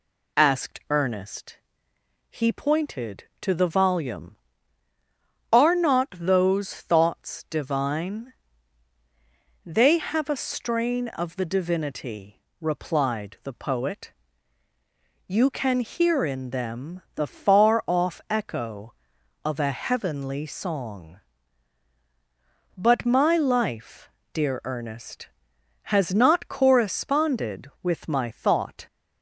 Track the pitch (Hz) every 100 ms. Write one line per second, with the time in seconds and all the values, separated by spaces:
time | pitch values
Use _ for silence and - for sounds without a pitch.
0 | _ _ _ - 151 135 - - _ 147
1 | 135 107 95 - - - _ _ _ _
2 | _ _ _ - 233 - 294 311 302 -
3 | 117 98 - _ - 170 180 190 190 180
4 | 139 90 87 - _ _ _ _ _ _
5 | _ _ _ _ _ 233 302 349 339 254
6 | 262 170 170 185 185 196 196 - - 165
7 | 165 - - - - 156 135 139 139 151
8 | 180 214 247 _ _ _ _ _ _ _
9 | _ _ _ _ _ _ 175 170 262 330
10 | - 311 302 277 - - - 233 233 247
11 | 247 - 170 190 175 190 170 170 147 -
12 | 131 107 101 _ _ _ 156 147 - 156
13 | 131 113 101 - - - - 127 135 202
14 | - _ _ _ _ _ _ _ _ _
15 | _ _ _ 196 262 - 269 254 233 -
16 | 339 311 156 135 127 127 117 117 143 180
17 | _ - 147 - - 196 214 226 - 180
18 | 180 - _ 214 - 143 113 104 110 _
19 | _ _ _ _ 151 147 139 135 - 247
20 | 180 143 139 139 151 - 185 151 120 101
21 | 80 92 _ _ _ _ _ _ _ _
22 | _ _ _ _ _ _ _ - 208 240
23 | 240 254 302 339 277 247 185 113 - -
24 | - _ _ - 147 131 - 123 117 113
25 | - - - _ _ _ _ _ - 202
26 | 185 196 254 339 - - 262 254 208 -
27 | - 285 311 254 113 101 113 _ 180 170
28 | - 143 120 - 214 151 98 - - _
29 | _ _